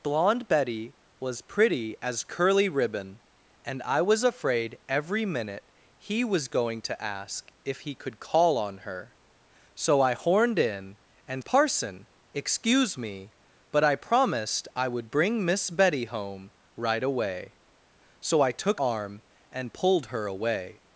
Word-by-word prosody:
"Blonde 190 +12 +2
Betty 120 - 0 0.2
was 130 -2 -6
pretty 130 - +2
as 125 -2 -2
curly 195 +3 +3
ribbon 105 - -3 0.4
and 130 -1 -7
I - - +2
was 215 +5 +4
afraid 125 - 0
every 170 +11 0
minute 115 - -6 0.2
he 225 +4 -2
was 180 - 0
going 115 -2 -1
to - - -5
ask 100 -1 -7
if 135 -1 -6
he 145 - -7
could 115 -4 -11
call 165 0 +4
on 100 -2 -4
her, 90 -2 -11 0.6
so 145 -4 +4
I 130 -2 +4
horned 210 - +3
in 100 -1 -1 0.3
and 130 -1 -7
'Parson, 115 - +2 0.2
excuse 230 - +2
me, 100 -4 -9 0.4
but 150 +1 +4
I 145 -2 +5
promised 230 - +1
I 130 0 0
would 120 -2 -6
bring 195 +7 +2
Miss 180 +3 +1
Betty 170 -8 +3
home 100 -4 -9 0.2
right 115 0 -1
away.' 125 -9 -3 0.6
"So 160 -3 +2
I 130 -2 +5
took 205 - -1
arm 105 -3 -3 0.3
and 130 -2 -7
pulled 185 -7 +2
her 110 -3 -4
away. 95 -1 -4
130 Hz, 145 wpm, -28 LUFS, 110-185 Hz, 0.6 s, I